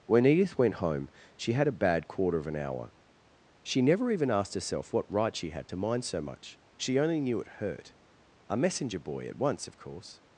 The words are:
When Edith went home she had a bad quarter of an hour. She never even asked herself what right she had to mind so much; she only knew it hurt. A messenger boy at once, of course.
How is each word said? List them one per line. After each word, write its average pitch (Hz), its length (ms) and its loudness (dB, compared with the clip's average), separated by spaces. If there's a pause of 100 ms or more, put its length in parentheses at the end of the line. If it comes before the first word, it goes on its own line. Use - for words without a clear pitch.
When 117 200 6
Edith 170 320 6
went 113 180 4
home 73 340 -2 (280)
she - 160 -2
had 147 140 2
a 147 40 2
bad 87 360 0
quarter 90 300 0
of 76 100 -2
an 78 80 -4
hour. 65 380 -6 (680)
She - 180 0
never 196 300 4
even 151 200 0
asked 101 220 0
herself 82 400 -4
what 110 180 0
right 107 240 0
she 80 160 -6
had 76 180 -10
to 90 100 -8
mind 117 280 -2
so 87 160 -4
much; - 380 -12 (180)
she 131 220 0
only 160 220 2
knew 120 200 0
it - 180 -14
hurt. - 360 -8 (540)
A 101 80 0
messenger 131 420 -2
boy 67 280 -6
at 52 100 -10
once, 120 300 -2
of - 100 -18
course. - 440 -16 (160)